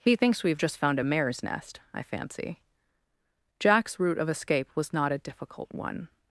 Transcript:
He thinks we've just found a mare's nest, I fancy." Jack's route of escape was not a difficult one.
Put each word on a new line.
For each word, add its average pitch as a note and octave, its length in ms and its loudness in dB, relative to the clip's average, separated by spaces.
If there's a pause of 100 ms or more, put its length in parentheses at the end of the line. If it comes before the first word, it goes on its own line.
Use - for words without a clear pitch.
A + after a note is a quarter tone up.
He A#3+ 120 6
thinks A#3+ 280 2
we've D#3+ 160 2
just D#3 200 0
found C#3+ 220 2
a B2+ 40 0
mare's C#3 420 0
nest, - 380 -8 (100)
I - 120 -8
fancy." - 580 -8 (960)
Jack's G#3+ 400 4
route F3 200 0
of D#3+ 100 0
escape D3+ 480 0
was D#3 160 -2
not C#3+ 180 2
a C#3 60 0
difficult - 560 -12
one. - 360 -8 (220)